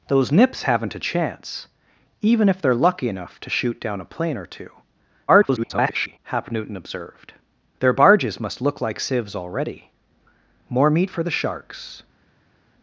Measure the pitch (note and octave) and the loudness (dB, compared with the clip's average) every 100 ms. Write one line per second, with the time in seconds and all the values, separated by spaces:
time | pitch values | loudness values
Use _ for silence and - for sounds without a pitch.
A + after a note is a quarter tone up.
0 | - C3+ A2+ D#3+ C4 - - A#2 A2+ - | 2 2 4 4 4 2 0 0 -2 -6
1 | - F3 C#3+ E2+ - - - _ _ _ | -4 -2 -4 -6 -14 -16 -16 _ _ _
2 | _ _ G#3 A3+ G3+ F#3 C3+ A#2+ E3 F3+ | _ _ 2 4 2 2 2 4 2 2
3 | A#2+ F#2+ F2 - - - A#2+ A#2 A2 G2+ | -4 -4 -10 -14 -6 -2 -2 -4 -6 -6
4 | E2+ - E3 A#2+ E2+ - F#2 - _ _ | -10 -4 -4 -4 -10 -14 -16 -16 _ _
5 | _ _ - F#3 G3+ A#2+ A2+ G2+ - - | _ _ 4 6 6 0 -2 0 -2 -2
6 | - _ - B2 - A#2 G#2+ G2 F2 F#2 | -8 _ -6 -6 -4 -6 -4 -10 -8 -12
7 | E2+ _ - _ _ _ _ _ C3 B2 | -12 _ -20 _ _ _ _ _ 0 6
8 | D3+ G3+ B2 - G#2 - C3+ C#3 A#2 A2 | 6 6 2 -4 -8 -4 -4 -4 -6 -6
9 | - B2+ G#2 G2 F2+ G2+ D3+ F2 _ _ | -4 -4 -4 -8 -6 -6 -6 -8 _ _
10 | _ _ _ _ _ _ _ A#2+ D3 D#3 | _ _ _ _ _ _ _ 2 4 4
11 | F#3+ - E3 - A#2 E2 - - - - | 0 -2 -4 -2 -4 -6 -12 -18 -16 -20
12 | _ _ _ _ _ _ _ _ | _ _ _ _ _ _ _ _